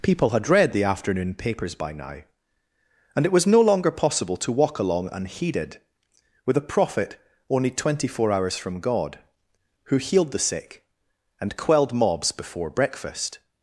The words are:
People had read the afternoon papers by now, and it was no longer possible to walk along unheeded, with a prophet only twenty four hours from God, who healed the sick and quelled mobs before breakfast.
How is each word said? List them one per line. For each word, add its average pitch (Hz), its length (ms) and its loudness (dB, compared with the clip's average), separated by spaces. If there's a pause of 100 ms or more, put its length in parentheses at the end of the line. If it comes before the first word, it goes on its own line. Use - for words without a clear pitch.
People 151 300 2
had 110 180 0
read 175 240 4
the 101 100 2
afternoon 92 520 -2
papers 92 400 -6
by 78 200 -8
now, 71 300 -14 (920)
and 147 80 2
it 165 80 2
was 180 140 4
no 226 140 8
longer 196 300 4
possible 92 460 -2
to - 160 -4
walk 147 260 0
along 90 320 0
unheeded, 95 680 -6 (640)
with 127 120 2
a 143 40 4
prophet - 580 -2 (320)
only 131 200 0
twenty 147 360 -2
four 113 240 0
hours 95 260 0
from 90 220 -8
God, 90 400 -2 (680)
who 135 120 0
healed 160 340 2
the 101 80 -6
sick - 460 -6 (560)
and 101 160 -6
quelled 147 360 4
mobs 98 380 0
before - 400 -8
breakfast. - 680 -4 (240)